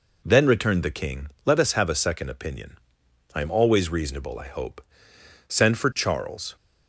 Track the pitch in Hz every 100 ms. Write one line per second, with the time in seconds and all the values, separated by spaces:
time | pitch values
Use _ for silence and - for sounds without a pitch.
0 | _ _ - 120 143 113 110 92 78 -
1 | 76 67 73 _ - 151 151 113 92 78
2 | 85 80 65 62 80 64 - - _ _
3 | _ _ _ 78 76 101 117 107 85 82
4 | 76 69 65 64 65 - 58 - _ _
5 | _ _ - - _ - 110 113 - -
6 | 101 73 - - - - _ _